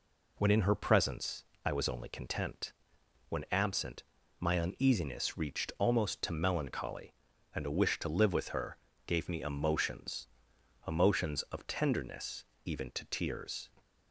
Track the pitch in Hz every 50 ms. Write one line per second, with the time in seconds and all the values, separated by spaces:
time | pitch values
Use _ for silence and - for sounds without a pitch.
0 | _ _ _ _ _ _ _ - 104 101 104 110 95 95 104 - - - 110 98
1 | - - 65 52 - - - - - _ _ _ _ 80 76 71 71 - 64 60
2 | 57 57 - - 67 - - - 95 71 - _ - - - _ _ _ _ _
3 | _ _ _ _ _ _ 82 78 76 - 92 98 104 104 98 - - 64 - -
4 | - _ _ _ _ _ _ _ 90 87 87 87 85 87 - - 135 135 123 95
5 | 80 69 60 - - - - - 80 71 - - - - - - 98 110 120 120
6 | 107 95 - - - - 85 78 85 95 92 82 71 65 - - - 58 50 50
7 | 50 - _ _ _ _ _ _ _ _ - - 76 73 76 90 98 87 - -
8 | - 78 78 92 107 101 87 78 - - - 67 60 - - _ _ _ _ _
9 | _ - 85 82 - - 87 80 69 73 71 71 73 78 78 78 - - 60 -
10 | - - - - - _ _ _ _ _ _ _ _ _ _ _ - - 82 82
11 | 90 104 - - - 78 73 - - _ - - - - - - 151 147 113 73
12 | 65 55 50 - - - - - - _ _ _ _ 90 78 71 65 64 - -
13 | - - - - 87 76 62 52 50 - - - - - _ - _ _ _ _
14 | _ _